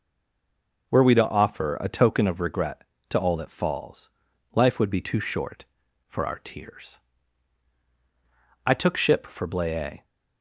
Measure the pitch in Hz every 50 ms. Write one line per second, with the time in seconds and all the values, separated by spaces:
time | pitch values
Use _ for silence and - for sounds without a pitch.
0 | _ _ _ _ _ _ _ _ _ _ _ _ _ _ _ _ _ _ - 127
1 | 131 127 120 113 110 - - 104 104 101 - - 78 76 73 - - 101 - -
2 | 123 113 - - 107 95 87 90 87 82 - 95 82 76 - _ _ _ _ _
3 | _ _ - - 95 90 85 82 78 - - - 90 80 71 67 - - - -
4 | - _ _ _ _ _ _ _ _ _ _ 113 120 131 - - 110 101 98 90
5 | - - - 107 - - - - 71 - - - - _ _ _ _ _ _ _
6 | _ _ - 131 - - - - _ - - - - - - - - - - _
7 | _ _ _ _ _ _ _ _ _ _ _ _ _ _ _ _ _ _ _ _
8 | _ _ _ _ _ _ _ _ _ _ _ _ _ - 131 - - 180 180 -
9 | - - 147 - - - - - - 82 85 90 85 82 80 80 73 73 - -
10 | _ _ _ _ _ _ _ _